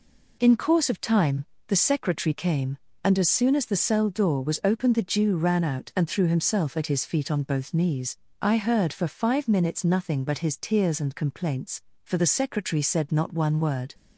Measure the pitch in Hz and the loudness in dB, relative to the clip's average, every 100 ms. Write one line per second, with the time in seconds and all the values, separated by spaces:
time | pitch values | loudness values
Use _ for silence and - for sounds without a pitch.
0 | _ _ _ _ 240 240 - 330 302 220 | _ _ _ _ 4 6 4 2 2 -4
1 | - 226 151 139 143 - - 190 - 277 | 2 2 4 0 -6 -16 -4 -2 0 0
2 | - 165 160 147 180 147 131 139 - - | 0 -2 -2 0 0 0 -2 -6 -12 -4
3 | - 190 175 - 247 285 - 196 - 214 | 0 2 2 2 2 2 0 -4 0 0
4 | 214 185 190 139 135 156 196 220 254 233 | 0 0 0 0 -2 -2 -2 0 2 0
5 | 185 208 214 175 175 175 165 135 - - | 0 0 0 2 2 2 0 -2 -4 -2
6 | 165 - 170 170 - 208 151 160 160 139 | -2 0 2 2 0 0 0 -2 -2 -4
7 | - 160 139 143 139 135 135 165 180 135 | -2 -4 -2 -4 -2 -4 -2 -2 0 -2
8 | 127 - - - 202 220 208 233 170 - | -6 -12 -20 -4 0 0 0 0 0 -2
9 | 165 - 226 269 269 196 170 - 170 185 | -6 -2 -2 0 0 0 0 0 0 0
10 | - 139 135 147 165 - - 214 185 151 | -2 -4 -2 -2 -4 -6 -2 0 0 0
11 | 143 - 147 - 175 131 - - - - | -4 -2 -6 -2 -4 -4 -6 -14 -16 -20
12 | _ 175 170 - 269 214 - 156 143 165 | _ 0 0 0 -2 -2 -2 -2 0 -2
13 | 147 151 160 165 156 156 156 131 127 - | 0 0 0 -2 0 0 0 -2 -6 -12
14 | _ | _